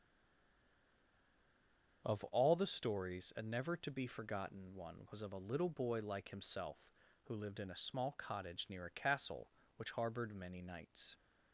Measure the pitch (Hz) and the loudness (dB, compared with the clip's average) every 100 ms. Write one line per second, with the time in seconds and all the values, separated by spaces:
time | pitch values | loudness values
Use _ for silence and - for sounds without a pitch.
0 | _ _ _ - - - - - - - | _ _ _ -20 -20 -20 -20 -20 -20 -20
1 | _ - _ _ _ _ - - - - | _ -20 _ _ _ _ -20 -20 -20 -4
2 | - 104 - 113 139 170 196 - 120 101 | 2 2 4 8 8 8 4 2 2 2
3 | 92 90 - - 110 117 143 170 - 139 | 0 -2 -2 -4 -2 0 0 -2 -2 -2
4 | 127 - 110 104 98 98 92 95 82 90 | -4 -4 -2 -2 -2 -6 -10 -8 -8 -8
5 | 101 104 104 98 95 143 180 151 123 113 | -10 -6 -4 -4 -2 2 2 2 2 2
6 | 104 98 - 101 - 98 82 76 - - | 2 -2 -2 -4 -2 -2 -2 -6 -16 -20
7 | - - - 110 104 101 95 87 - 131 | -20 -20 -6 -2 -2 -2 -4 -2 -2 0
8 | 131 - - 104 92 85 - 95 87 - | 0 -2 -2 -2 -2 -6 -4 -4 -6 0
9 | 139 139 - 65 - - - - 113 - | 2 4 0 -4 -8 -18 -20 -8 -4 0
10 | 117 120 113 101 90 90 90 87 85 - | 0 0 -2 -2 -6 -6 -6 -8 -4 -4
11 | - - - _ _ | -4 -6 -20 _ _